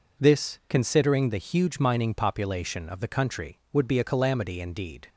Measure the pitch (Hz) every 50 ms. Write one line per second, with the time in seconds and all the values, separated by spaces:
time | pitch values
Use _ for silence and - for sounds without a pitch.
0 | _ _ _ _ 131 147 151 139 - - - _ _ _ - 135 117 - - 156
1 | 139 143 143 135 135 123 107 95 - - - 175 180 175 - - 143 123 120 117
2 | 117 113 107 - 117 101 - - 101 98 95 90 87 - - 92 82 80 92 92
3 | 104 - - 135 135 120 - - 117 135 - _ _ _ - 143 135 113 135 123
4 | 120 - 139 127 127 131 135 123 101 90 90 87 87 87 87 104 95 82 69 60
5 | - - _